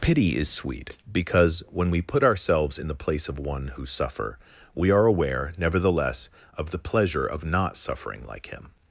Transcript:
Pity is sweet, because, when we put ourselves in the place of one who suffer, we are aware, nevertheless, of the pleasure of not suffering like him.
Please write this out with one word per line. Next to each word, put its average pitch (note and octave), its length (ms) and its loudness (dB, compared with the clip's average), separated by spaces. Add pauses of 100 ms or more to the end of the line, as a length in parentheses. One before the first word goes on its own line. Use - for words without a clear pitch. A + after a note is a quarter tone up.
Pity D3 340 4
is D2+ 140 2
sweet, - 480 -2 (140)
because, F2 580 4
when F2 220 0
we E2+ 100 2
put C#3 220 0
ourselves E2 560 2
in D#2+ 80 -6
the D2+ 80 -6
place D2+ 340 -2
of C#2+ 80 -8
one C#2 380 -6
who C2+ 100 -10
suffer, A#1 540 -4 (340)
we F2+ 160 2
are G2+ 160 6
aware, D2+ 540 2
nevertheless, E2+ 680 0 (300)
of D#2 140 -6
the - 80 -6
pleasure E2+ 460 0
of D2 200 -6
not F2 320 0
suffering A1 480 -6
like G#1 220 -14
him. - 240 -14 (180)